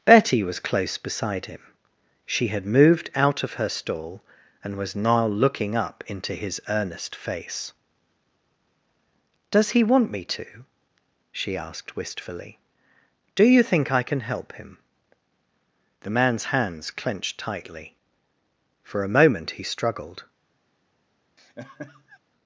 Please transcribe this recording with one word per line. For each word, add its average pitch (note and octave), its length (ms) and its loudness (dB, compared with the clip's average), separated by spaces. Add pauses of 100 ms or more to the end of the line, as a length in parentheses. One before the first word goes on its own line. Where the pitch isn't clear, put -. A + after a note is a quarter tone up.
Betty G#3 400 8
was F2+ 160 -4
close - 380 -2
beside - 480 -6
him. - 140 -14 (640)
She - 220 -2
had G2 180 -4
moved C#3+ 500 6
out C#3 280 2
of C3 100 -8
her A2 160 -2
stall E2+ 540 -8 (400)
and G2+ 120 -6
was G2 200 -6
now A2+ 320 2
looking G#2+ 480 -2
up G2 320 -4
into G2 260 -8
his F#2 260 -8 (100)
earnest G#2 460 -4
face. - 580 -10 (1800)
"Does G#3+ 200 4
he A#3+ 120 4
want A#3+ 280 4
me G2+ 140 -6
to?" - 400 -10 (680)
she - 260 -6
asked E2 380 -12
wistfully. F#2 640 -10 (760)
"Do G3 80 6
you B3 180 8
think E3 300 2
I C3 100 4
can C3 200 -2
help A2 320 -8
him?" - 240 -18 (1200)
The G2 80 -10
man's A#2+ 360 2
hands F#2 480 -4
clenched - 460 -8
tightly. E2+ 560 -10 (920)
For G2+ 200 -4
a G2+ 120 -2
moment B2+ 360 4
he - 120 -14
struggled. F#2 600 -8 (2250)